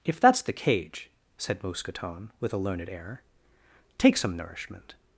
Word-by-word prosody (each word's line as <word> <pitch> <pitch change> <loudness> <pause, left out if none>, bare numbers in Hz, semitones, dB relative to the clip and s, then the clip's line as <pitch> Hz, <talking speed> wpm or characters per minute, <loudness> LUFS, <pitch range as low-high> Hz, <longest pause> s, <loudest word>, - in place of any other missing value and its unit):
"If 165 -1 -2
that's 255 0 +8
the 250 - -4
cage," - - -1 0.3
said - - -4
Mousqueton, 90 +4 -8
with 115 -1 -3
a - - -1
learned 95 -3 -4
air, 95 +8 -12 0.7
"take 260 0 +7
some 90 -4 0
nourishment." 85 0 -12
100 Hz, 150 wpm, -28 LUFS, -, 0.7 s, that's